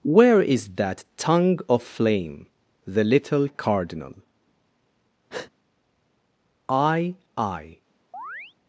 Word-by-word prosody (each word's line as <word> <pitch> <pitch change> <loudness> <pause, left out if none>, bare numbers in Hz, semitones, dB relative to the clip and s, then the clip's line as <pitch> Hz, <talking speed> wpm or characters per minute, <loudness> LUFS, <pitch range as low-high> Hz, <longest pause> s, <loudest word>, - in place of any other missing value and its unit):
Where 225 +5 +7
is 125 - -1
that 95 -2 -4
tongue 175 +3 +2
of 120 -1 +2
flame, 100 -11 -3 0.4
the 105 +4 0
little 140 +5 +2
Cardinal? 95 - -5 2.5
I 160 +6 0 0.2
I. 85 -7 -6
120 Hz, 75 wpm, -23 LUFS, 100-155 Hz, 2.5 s, Where